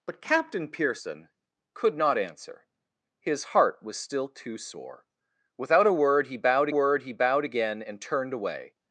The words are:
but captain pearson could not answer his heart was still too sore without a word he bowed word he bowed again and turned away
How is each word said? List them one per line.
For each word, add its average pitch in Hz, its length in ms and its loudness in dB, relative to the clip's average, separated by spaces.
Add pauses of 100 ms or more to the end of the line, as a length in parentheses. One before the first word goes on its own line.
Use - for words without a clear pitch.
but - 160 -10
captain 311 460 0
pearson 110 600 -4 (440)
could 202 220 0
not 147 220 2
answer - 480 -8 (540)
his 147 260 -4
heart 139 360 2
was 107 160 -10
still 139 300 -4
too 117 300 -12
sore 65 480 -16 (520)
without 160 300 4
a 202 60 6
word 143 340 4
he 127 100 -10
bowed 127 320 2
word 143 340 2
he 127 100 -12
bowed 131 320 2
again 110 380 -2
and 104 180 -12
turned 131 320 -4
away 80 420 -6 (160)